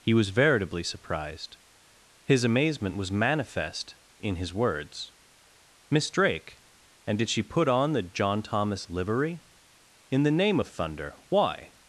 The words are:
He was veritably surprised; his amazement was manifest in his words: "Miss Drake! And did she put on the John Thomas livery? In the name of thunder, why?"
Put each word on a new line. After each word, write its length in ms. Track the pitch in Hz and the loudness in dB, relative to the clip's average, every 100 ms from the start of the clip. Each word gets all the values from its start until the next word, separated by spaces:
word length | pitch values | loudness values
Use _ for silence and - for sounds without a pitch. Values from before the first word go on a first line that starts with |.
He 140 | - | 4
was 140 | 113 101 | 4 4
veritably 520 | 98 151 123 90 87 | 4 4 4 0 -4
surprised; 760 | 85 - - 82 76 78 - - - - - - - - | -6 -10 -8 -6 -6 -10 -14 -18 -20 -20 -20 -20 -20 -14
his 200 | - 135 | 2 2
amazement 540 | 120 117 156 147 98 92 | 4 2 2 0 -4 -4
was 140 | 95 | -2
manifest 880 | 101 117 151 120 - 80 - - - _ _ | 0 2 0 -2 -4 -6 -8 -14 -18 _ _
in 180 | 104 87 | -6 -4
his 140 | 87 | -4
words: 600 | 92 120 76 73 - - - - - _ - - - - | -2 -2 -2 -8 -12 -16 -18 -20 -20 _ -20 -20 -20 -2
"Miss 180 | 147 - | 0 0
Drake! 540 | - 190 80 - - - - - - | 0 0 0 -8 -20 -20 -20 -20 -14
And 140 | - 104 | -4 -2
did 100 | 113 | 0
she 140 | - | -2
put 240 | 104 165 147 | -2 0 2
on 240 | 123 143 | 2 2
the 100 | 143 | 0
John 400 | 87 - 101 104 | -4 -2 0 0
Thomas 480 | 107 107 104 101 - | -2 -2 0 -4 -6
livery? 540 | 87 92 117 156 170 - - _ _ - - _ | -6 -2 -2 -2 -6 -16 -20 _ _ -20 -20 _
In 140 | 131 | 2
the 80 | 147 | 2
name 280 | 156 208 170 | 4 4 2
of 120 | 101 | 0
thunder, 480 | - 80 73 73 - - | -4 -4 -4 -10 -10 0
why?" 460 | 196 117 76 - - | 2 2 -2 -14 -20